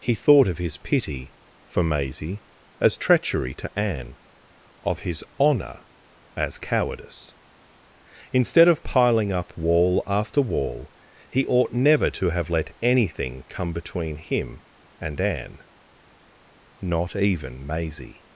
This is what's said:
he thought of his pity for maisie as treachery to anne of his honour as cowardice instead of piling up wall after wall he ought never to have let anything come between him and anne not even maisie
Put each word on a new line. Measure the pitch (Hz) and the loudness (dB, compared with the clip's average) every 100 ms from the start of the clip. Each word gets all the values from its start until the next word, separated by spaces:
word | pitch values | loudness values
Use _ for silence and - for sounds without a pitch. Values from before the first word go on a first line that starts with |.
he | - | -2
thought | 117 - 147 107 | 0 6 6 6
of | 85 | 2
his | 85 - | -2 -4
pity | - 139 - 67 64 - - _ | -2 -2 -2 -8 -10 -18 -20 _
for | - - | -4 0
maisie | 85 76 67 - 78 101 - _ _ _ | 2 0 -2 -6 -8 -8 -12 _ _ _
as | 110 - | 0 2
treachery | - 170 - 82 64 | 2 2 2 -2 -4
to | 65 - - | -6 -6 -4
anne | 104 73 60 62 - _ _ - - _ | -2 -4 -8 -14 -20 _ _ -20 -20 _
of | 98 85 | -4 -2
his | 95 82 - - | -2 -4 -6 0
honour | 143 123 58 - - _ _ _ - | 2 2 -4 -12 -20 _ _ _ -12
as | - 73 - | -6 -4 -4
cowardice | - 113 73 64 - - - - _ _ - _ _ _ - - - | -2 -2 -2 -6 -10 -12 -12 -14 _ _ -20 _ _ _ -20 -20 -2
instead | 131 120 165 170 | 0 4 6 6
of | 165 | 4
piling | - 127 123 113 104 | 0 2 4 2 2
up | 92 - | -2 -4
wall | - 82 85 90 90 - | -2 2 4 4 2 0
after | 101 110 - | -2 0 -2
wall | 127 78 67 58 69 - - - - | 0 -2 -2 -6 -12 -18 -20 -20 -4
he | 135 | -2
ought | - 123 120 | 2 2 2
never | 120 139 151 82 | 2 2 4 2
to | - 90 | 0 0
have | 87 82 | 0 0
let | 82 78 - | -2 -2 -4
anything | 120 127 107 - 65 65 - | 0 2 0 -2 -8 -8 -12
come | - 87 | -6 -4
between | 85 - 90 80 73 | -4 -6 -6 -4 -6
him | - 131 62 58 - _ _ _ | -4 -4 -4 -12 -20 _ _ _
and | 78 73 | -8 -2
anne | 101 73 52 - - _ _ _ _ _ _ _ _ _ _ - | -2 -4 -10 -16 -20 _ _ _ _ _ _ _ _ _ _ -8
not | 92 82 85 | -2 -2 -2
even | 101 98 85 67 64 | 0 0 0 -4 -10
maisie | 69 82 82 73 58 53 _ | -6 -4 -4 -8 -14 -18 _